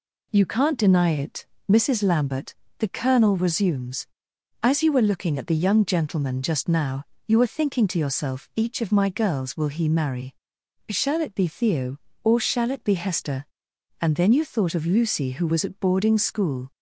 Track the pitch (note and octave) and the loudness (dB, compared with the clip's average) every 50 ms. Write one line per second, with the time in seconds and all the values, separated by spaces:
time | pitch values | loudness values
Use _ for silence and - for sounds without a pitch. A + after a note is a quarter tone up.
0 | _ _ _ _ _ _ - G3+ G3 - - A3 C4+ D#4 C#4+ - A3 F#3+ F#3 F3+ | _ _ _ _ _ _ 2 2 2 2 2 0 0 0 0 2 4 4 4 4
1 | F3 E3+ D#3 D3 C#3 - _ - - _ - - _ - G3 A3+ - - B3+ G#3 | 4 2 0 0 -4 -6 _ -16 -18 _ -20 -12 _ 2 2 2 4 2 -2 0
2 | G#3 F#3+ F3 D#3 D3 C3+ C3+ C3 - - - _ - - _ _ - G3 - - | 2 2 2 2 0 0 -2 -4 -6 -8 -18 _ -20 -20 _ _ -6 -6 -4 -2
3 | - C4 C4 B3 A3+ G#3 G3 F3 F3+ F3+ E3 - G3+ F#3 D3+ B2+ B2 B2 B2+ - | 0 2 4 4 4 4 2 2 0 0 0 0 0 0 0 -2 -4 -6 -8 -10
4 | - _ _ _ _ _ _ _ _ _ _ _ - B3 C#4+ - D#4 D#4+ C#4+ C4 | -12 _ _ _ _ _ _ _ _ _ _ _ 0 0 2 2 0 2 2 4
5 | A3 G#3 G3 - - E3+ D3 C#3 - - E3 D#3 E3+ F#3 G#3 A3 G3+ - F#3 E3+ | 2 2 0 0 -2 -2 -2 -2 0 0 0 2 2 2 2 2 2 2 0 0
6 | D#3 D3+ - D3+ C#3 C3+ B2+ C3 C3 - D#3+ - - - E3 E3 D3 C3+ C3 C#3 | 0 -2 -2 -4 -2 -2 -4 -4 -2 -2 -4 -2 -2 0 0 0 0 -2 -4 -6
7 | D3 _ - _ _ - A3 A3+ B3 A3+ - - D#4 C#4 - B3+ A3 F#3 - E3+ | -8 _ -20 _ _ 0 2 2 2 0 0 -4 -4 -2 0 0 0 0 0 -2
8 | D3+ C#3 - - D#3 C3+ C3 C3+ - _ _ A3 A3 A#3 - - A#3+ F#3 G#3+ G3+ | -2 -2 -2 -4 -4 -4 -4 -6 -10 _ _ -4 -4 -4 -4 -6 -2 0 2 2
9 | F#3+ G3 F#3+ - A3 G3 D3+ C3+ C3 C3 - - D3+ D3 C#3+ D#3+ E3 D#3 D#3+ E3 | 2 0 -2 -2 -2 0 0 -2 -4 -6 -4 -4 -4 -2 -2 -2 0 0 2 0
10 | D#3 C#3 B2+ B2 B2 C3 _ _ _ _ _ _ _ _ _ _ _ - G#3+ - | 0 -2 -4 -6 -8 -10 _ _ _ _ _ _ _ _ _ _ _ -8 -6 -4
11 | - C#4 D4+ E4 D#4+ G#3+ _ - F#3 E3 - - A#3+ A3+ F3 C3+ B2+ B2+ C3+ - | -2 -2 -2 -2 -4 -4 _ -2 -2 -2 -2 -2 0 0 0 0 -2 -4 -8 -10
12 | _ - - _ _ A3 A3+ A#3+ - - - B3 A#3 A#3+ C4+ C#4 _ G#3+ G3+ E3+ | _ -20 -20 _ _ 0 2 2 0 -2 -2 -2 -2 -2 -4 -4 _ -2 0 0
13 | E3 G3 E3+ - - D3 C3+ C3+ - _ _ _ _ _ _ _ _ _ _ _ | -2 -4 -6 -4 -4 -4 -6 -6 -8 _ _ _ _ _ _ _ _ _ _ _
14 | E3+ D#3+ D3+ - F3 G3+ A#3 D4 D#4+ - - A#3 F#3+ E3+ - E3 D#3 E3 F#3 A#3 | 0 0 2 2 4 4 4 2 2 -2 -2 -2 0 0 0 -2 -2 0 0 0
15 | A#3 - - - C#3 C3 B2+ C#3 F3 D#3 E3 D#3+ - - F#3 _ - F#3 F#3 F#3+ | 0 0 -2 -4 -4 -4 -2 -2 0 0 0 0 -2 -4 -6 _ -2 0 0 2
16 | G3 A3 A3 G#3 - - - - G3 D#3+ C3+ B2+ B2+ C3+ _ _ | 2 2 2 2 0 -4 -2 -2 -2 -2 -2 -4 -6 -10 _ _